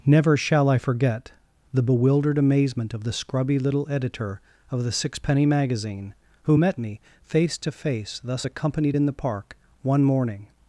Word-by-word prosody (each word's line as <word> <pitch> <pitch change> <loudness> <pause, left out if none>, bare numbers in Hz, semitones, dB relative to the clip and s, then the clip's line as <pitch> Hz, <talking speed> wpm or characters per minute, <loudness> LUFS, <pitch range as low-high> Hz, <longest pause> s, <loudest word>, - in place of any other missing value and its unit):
Never 155 +2 +7
shall 145 0 +3
I 135 - +5
forget 125 -1 -1 0.4
the 130 -1 +2
bewildered 135 +4 +3
amazement 140 -5 +2
of 110 -2 -8
the 120 -1 -4
scrubby 135 +4 -1
little 140 +2 -1
editor 125 -8 -5 0.3
of 125 -2 -2
the 120 - -3
sixpenny 145 +3 0
magazine 110 -9 -1 0.3
who 155 -1 +5
met 170 0 +3
me 110 -2 -8 0.2
face 160 0 +1
to 155 - -4
face 115 -10 -5
thus 130 +1 -4
accompanied 145 +2 -1
in 145 0 +3
the 145 - 0
Park 105 - -7 0.3
one 140 +1 +3
morning! 125 -7 0
135 Hz, 165 wpm, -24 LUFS, 120-145 Hz, 0.4 s, Never